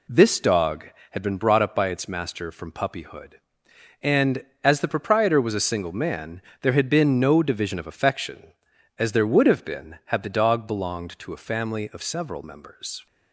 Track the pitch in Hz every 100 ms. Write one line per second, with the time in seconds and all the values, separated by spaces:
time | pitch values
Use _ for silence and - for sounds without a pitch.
0 | - 123 226 - 110 87 80 78 - _
1 | _ 101 101 95 113 107 104 - 95 90
2 | - 90 85 - 85 - 85 - 98 90
3 | 78 76 69 _ _ _ _ _ - _
4 | 147 143 135 131 - _ 139 147 156 156
5 | - 214 208 151 117 107 - 107 90 95
6 | 165 92 76 87 - _ 131 135 131 147
7 | 151 127 131 160 147 104 101 92 80 -
8 | 135 - - 64 - _ _ _ _ -
9 | 113 113 107 151 254 165 - 71 76 87
10 | - 110 101 104 113 117 107 104 90 87
11 | 87 - - - - 113 113 110 107 -
12 | - 165 156 78 76 73 71 _ - -
13 | - _ _